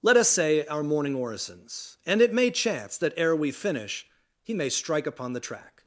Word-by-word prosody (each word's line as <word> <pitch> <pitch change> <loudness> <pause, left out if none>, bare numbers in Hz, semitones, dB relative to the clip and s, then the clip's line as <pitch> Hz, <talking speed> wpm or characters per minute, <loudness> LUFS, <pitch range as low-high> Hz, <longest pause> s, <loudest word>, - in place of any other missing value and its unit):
Let 245 - +8
us 235 - +7
say 155 -4 +4
our 150 0 -4
morning 145 -1 -1
orisons, 115 -5 -8
and 200 +6 +3
it 240 -1 +7
may 245 +1 +3
chance 230 -4 -1
that - - 0
ere 165 -1 +3
we 150 -3 -1
finish 200 - -5 0.4
he 230 - -8
may 145 -10 -2
strike 155 +3 -1
upon 125 -1 -7
the 125 - -6
track." - - -12
155 Hz, 205 wpm, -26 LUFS, 135-205 Hz, 0.4 s, Let